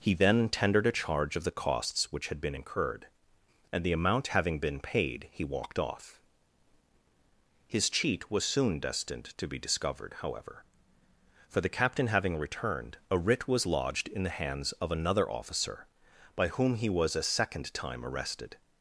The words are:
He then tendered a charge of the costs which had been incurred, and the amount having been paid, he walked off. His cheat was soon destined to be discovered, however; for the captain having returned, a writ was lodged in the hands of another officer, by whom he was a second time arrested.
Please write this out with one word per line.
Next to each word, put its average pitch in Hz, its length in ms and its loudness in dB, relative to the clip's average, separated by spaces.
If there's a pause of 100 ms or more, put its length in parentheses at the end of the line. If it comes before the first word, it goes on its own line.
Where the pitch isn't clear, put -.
He 98 140 6
then 107 340 8
tendered 101 380 4
a - 100 2
charge 73 380 0
of 82 80 -2
the 87 100 0
costs - 580 -2
which - 180 -6
had 73 120 -6
been 73 140 -4
incurred, 69 540 -6 (640)
and 87 140 -2
the 87 80 2
amount 90 360 2
having 85 300 2
been 71 220 -2
paid, 80 500 -2
he - 140 -6
walked 67 340 -4
off. - 440 -6 (1500)
His - 220 2
cheat - 420 0
was 101 140 2
soon 113 360 2
destined 65 460 -6 (140)
to - 80 -4
be 69 120 -6
discovered, - 600 -4
however; - 460 -8 (840)
for 95 140 0
the 90 80 0
captain 127 380 2
having 95 280 2
returned, 71 640 -4 (120)
a 95 60 4
writ 98 320 2
was 127 160 2
lodged 71 440 0
in 95 140 -4
the 90 140 -2
hands 69 360 -4 (100)
of 82 100 -2
another 87 380 2
officer, - 560 -6 (480)
by 90 140 2
whom 127 260 2
he 110 160 0
was 82 260 2
a 78 60 0
second - 500 -2
time 62 320 -6
arrested. 65 540 -8 (220)